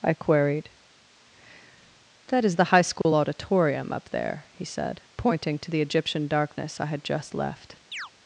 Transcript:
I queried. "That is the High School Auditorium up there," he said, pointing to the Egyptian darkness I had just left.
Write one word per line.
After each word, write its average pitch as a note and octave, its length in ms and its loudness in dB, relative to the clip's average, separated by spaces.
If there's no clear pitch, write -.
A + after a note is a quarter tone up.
I E3 100 4
queried. D3 560 2
"That B3+ 180 2
is F3+ 100 2
the F3 100 4
High F3+ 160 8
School D#3+ 340 2
Auditorium D3 800 0
up - 180 -8
there," - 420 -4
he - 120 -12
said, - 380 -6
pointing D#3+ 440 -2
to - 100 -12
the D#3+ 120 0
Egyptian D3+ 460 -2
darkness D3+ 520 -4
I D#3+ 60 -2
had D3+ 180 -6
just D3 300 -6
left. - 420 -8